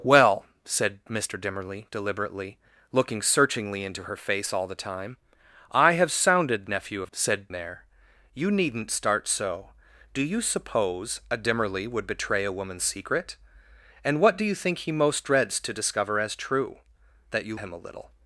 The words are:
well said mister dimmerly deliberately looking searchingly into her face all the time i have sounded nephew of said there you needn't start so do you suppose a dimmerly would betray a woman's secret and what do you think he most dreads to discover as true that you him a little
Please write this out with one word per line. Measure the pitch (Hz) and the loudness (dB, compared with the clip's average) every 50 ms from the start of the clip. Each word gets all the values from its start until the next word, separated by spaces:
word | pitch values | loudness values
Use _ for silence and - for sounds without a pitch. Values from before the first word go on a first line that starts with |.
| - | 6
well | 123 139 139 131 107 98 107 - _ _ _ _ | 10 10 10 10 10 6 4 -2 _ _ _ _
said | - - - 117 101 98 98 _ | -6 -2 0 0 0 -2 -6 _
mister | - 113 110 - - - | -6 -4 -4 -4 -4 -8
dimmerly | 95 92 101 95 98 95 92 98 101 110 _ | -6 -6 -6 -6 -6 -8 -8 -10 -12 -12 _
deliberately | - 110 101 101 98 104 104 - - 98 95 95 98 _ _ _ _ _ _ _ | -8 -4 -4 -4 -2 -2 -4 -4 -4 -8 -10 -10 -12 _ _ _ _ _ _ _
looking | - 127 127 - 117 107 | 2 2 2 2 -4 -2
searchingly | - - - 151 139 139 - 120 107 101 101 98 98 | 0 2 4 4 4 4 2 -4 -4 -4 -4 -6 -6
into | 95 92 95 92 | -6 -8 -10 -10
her | 101 104 | -10 -10
face | - - - 101 98 101 - | -8 -4 -2 -2 -2 -2 -2
all | - 95 92 | -2 -2 -2
the | 92 95 | -4 -6
time | - - 104 95 92 95 110 127 _ _ _ _ _ _ - - - - _ | -10 -8 -8 -8 -8 -10 -10 -14 _ _ _ _ _ _ -20 -20 -20 -20 _
i | - 127 147 165 170 | 4 6 6 6 6
have | 165 180 156 | 4 2 2
sounded | - - - 196 180 180 170 131 117 101 95 107 | 2 2 4 4 4 4 4 2 0 -2 -2 -4
nephew | 101 95 - - 107 98 | -6 -6 -4 -6 -6 -6
of | 92 90 | -6 -8
said | - - - - 107 98 98 _ | -4 -4 0 0 0 -2 -2 _
there | 92 90 85 85 90 - - _ _ - - _ _ _ _ _ _ | -10 -10 -8 -10 -12 -14 -18 _ _ -20 -20 _ _ _ _ _ _
you | 127 156 202 | -4 -2 0
needn't | 208 196 180 147 113 117 107 - | 2 2 2 0 -2 -4 -6 -4
start | - - - 110 104 104 - | -6 -2 0 0 0 0 0
so | - - - 107 95 85 92 98 - - - _ - - - - _ | -4 -4 -2 -2 -4 -4 -6 -10 -18 -20 -20 _ -20 -20 -20 -20 _
do | - 135 | -4 -4
you | 139 151 196 240 | -2 -2 -2 -2
suppose | 226 - - - - - - 117 104 92 90 90 101 117 - - - - | -2 -2 -4 -4 -6 0 0 0 2 2 -2 -4 -6 -8 -8 -10 -6 -6
a | 120 117 | -6 -2
dimmerly | 107 117 113 117 110 101 95 95 98 | 0 0 2 2 0 0 -2 -4 -4
would | 120 123 110 98 | -2 -4 -4 -4
betray | 95 104 - - - 110 101 98 | -4 -6 -6 -2 -2 0 0 0
a | 101 | -2
woman's | 92 95 98 95 90 87 - | -4 -4 -8 -8 -6 -4 -4
secret | - - 98 - - 131 160 180 - - _ - _ _ - _ - - - - - - - - | -4 -4 -6 -6 -4 -4 -4 -4 -8 -18 _ -20 _ _ -20 _ -20 -20 -20 -20 -20 -20 -4 -2
and | 135 147 151 | 0 2 6
what | 185 226 196 | 6 6 6
do | 185 214 | 4 -2
you | 208 196 | -2 -2
think | - - 185 175 | 0 -2 -2 -2
he | - - 165 | -2 -4 -4
most | 156 151 147 147 143 - - | 2 2 2 2 2 0 0
dreads | - 139 135 120 101 - - | 2 4 4 4 2 -2 -6
to | - - | -6 -6
discover | 107 110 104 - - 110 101 101 104 104 | -6 -4 -4 -2 0 -2 0 0 0 0
as | 107 107 - | 0 -2 -4
true | - - - 131 135 127 104 - - _ _ _ _ _ _ _ _ _ _ | -10 -4 -2 -2 -2 -2 -2 -8 -14 _ _ _ _ _ _ _ _ _ _
that | - 110 - | -6 -4 -4
you | 107 110 | -4 -8
him | 104 104 92 | -8 -8 -10
a | 85 | -12
little | 85 82 - - - - - _ _ _ | -12 -14 -14 -14 -14 -16 -18 _ _ _